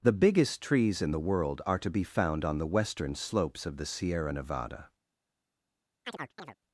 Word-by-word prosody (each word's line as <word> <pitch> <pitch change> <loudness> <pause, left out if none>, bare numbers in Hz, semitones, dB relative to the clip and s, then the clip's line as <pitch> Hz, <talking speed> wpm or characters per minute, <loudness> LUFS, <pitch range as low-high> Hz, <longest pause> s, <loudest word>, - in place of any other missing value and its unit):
The 120 -4 +5
biggest 185 -7 +5
trees 115 - +3
in 75 - 0
the 80 - -1
world 85 -4 -1
are 95 0 +2
to - - -4
be 100 -4 0
found 80 -7 0
on 75 0 0
the 80 - -2
western 95 -7 -1
slopes - - -2
of - - -6
the 75 +1 -7
Sierra 85 -2 -2
Nevada. 70 -2 -6
85 Hz, 160 wpm, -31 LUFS, 75-105 Hz, -, The